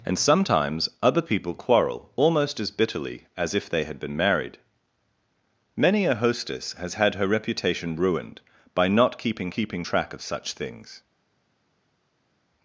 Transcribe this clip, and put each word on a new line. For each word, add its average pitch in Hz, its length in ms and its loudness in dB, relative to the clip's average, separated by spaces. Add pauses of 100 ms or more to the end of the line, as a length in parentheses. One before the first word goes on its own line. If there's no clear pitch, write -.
And 90 120 0
sometimes 82 720 2 (140)
other 139 180 4
people 95 320 -4
quarrel, 78 600 2
almost 147 440 2
as 104 120 -4
bitterly 69 540 -2 (120)
as 87 160 -2
if - 160 -2
they 82 140 0
had 73 160 -8
been 71 180 -6
married. 85 400 0 (1160)
Many 190 300 2
a 143 100 2
hostess 110 580 -2
has 90 220 -10
had 104 200 2
her 98 120 0
reputation 95 680 -2
ruined 80 460 -2 (320)
by 90 140 2
not 110 300 4
keeping 95 340 -4
keeping 90 360 -4
track 85 320 -2
of - 80 -14
such - 320 -8
things." 62 480 -12 (1600)